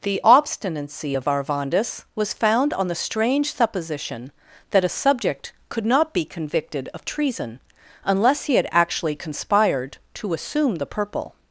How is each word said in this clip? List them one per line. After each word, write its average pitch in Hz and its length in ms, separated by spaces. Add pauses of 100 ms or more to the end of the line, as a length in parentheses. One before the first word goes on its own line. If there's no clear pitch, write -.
The 196 200
obstinacy 160 920
of 131 100
Arvandus 143 800 (100)
was 214 200
found 240 400
on 185 120
the 180 80
strange 254 600
supposition, 156 760 (400)
that 185 140
a 175 40
subject 240 640 (180)
could 214 160
not 285 260
be 165 120
convicted 151 680
of - 120
treason, 156 560 (440)
unless 214 400
he 262 120
had 175 140
actually 170 440
conspired 147 840 (180)
to 180 200
assume 277 400
the 143 100
purple. - 520 (140)